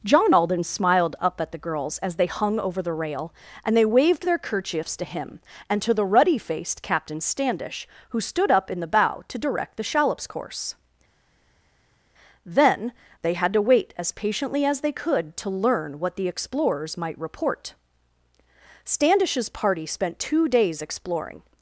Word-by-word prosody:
John 310 - +6
Alden 175 +1 +4
smiled 180 -2 +2
up 180 -1 0
at 160 - -4
the 165 - -8
girls 150 -2 -4
as 185 -3 -5
they 175 - +3
hung 210 +3 -1
over 190 -2 -2
the 170 -2 -3
rail, 155 0 -5 0.3
and 220 +1 +2
they 225 -1 +7
waved 290 +10 +4
their 345 -1 +3
kerchiefs 190 - -4
to - - -4
him - - -9 0.3
and 205 0 0
to 230 - +3
the 215 -3 +1
ruddy 250 - +6
faced 165 -4 -5
Captain 155 -1 -2
Standish 260 - -2 0.2
who 230 - -2
stood 370 - +1
up 190 0 +4
in 175 - -4
the 170 - -5
bow 215 +5 +3
to 250 - -7
direct 280 +3 -3
the 220 - -5
shallop's 295 +5 +1
course. - - -7 1.7
Then 240 +3 +4 0.3
they 170 +1 0
had 180 +2 0
to 215 - +4
wait 250 +4 +4
as 175 -1 -2
patiently 275 +7 -2
as 285 -1 0
they 300 0 0
could 175 - -2
to 200 - -5
learn 190 - 0
what 180 0 -3
the 190 -1 -2
explorers 180 - -2
might 165 -3 -6
report. 160 -1 -4 1.1
Standish's 305 - +3
party 190 -7 -1
spent 170 +2 -4
two 320 +1 +2
days 200 - +2
exploring 165 +1 -6
195 Hz, 170 wpm, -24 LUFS, 170-255 Hz, 1.7 s, they